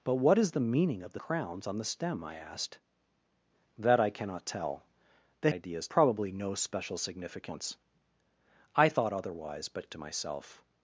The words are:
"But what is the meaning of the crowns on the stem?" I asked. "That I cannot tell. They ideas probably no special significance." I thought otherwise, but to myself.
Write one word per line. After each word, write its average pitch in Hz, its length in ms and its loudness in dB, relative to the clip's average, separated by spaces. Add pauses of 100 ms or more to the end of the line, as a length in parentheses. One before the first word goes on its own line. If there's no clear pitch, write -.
"But 127 120 2
what 147 240 6
is 202 140 2
the 120 180 2
meaning 131 320 2
of 87 100 -12
the 98 60 -8
crowns 101 500 -4
on 98 100 -2
the 110 80 -4
stem?" 147 380 -4
I 80 120 -8
asked. 80 420 -10 (1000)
"That 120 200 6
I 107 120 4
cannot 98 340 -8
tell. 76 380 -6 (580)
They 151 120 4
ideas 85 400 -4
probably 107 420 4
no 98 220 -4
special - 420 -4
significance." 87 800 -8 (1000)
I 156 120 8
thought 117 240 2
otherwise, 82 560 -6
but - 220 -8
to - 100 -12
myself. 76 640 -8 (200)